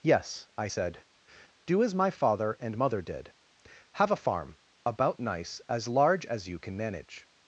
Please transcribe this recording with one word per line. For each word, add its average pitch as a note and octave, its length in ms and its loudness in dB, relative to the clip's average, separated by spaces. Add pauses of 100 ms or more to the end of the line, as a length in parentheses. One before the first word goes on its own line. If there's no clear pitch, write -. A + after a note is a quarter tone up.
'Yes,' C3+ 440 2 (100)
I G#2+ 100 -4
said, F2+ 400 -4 (600)
'Do F#3+ 180 2
as A3+ 100 0
my F#3+ 180 2
father G#2+ 480 0
and A2 180 -6
mother A#2 240 0
did. D#2 320 -10 (600)
Have G3+ 180 2
a G3+ 60 2
farm E2 400 -2 (280)
about B2 340 0
nice F#2 500 -6
as A#2+ 180 -2
large D3 380 4
as G#2+ 220 -6
you F2 120 -8
can F#2+ 180 -8
manage. G#2 500 -8 (200)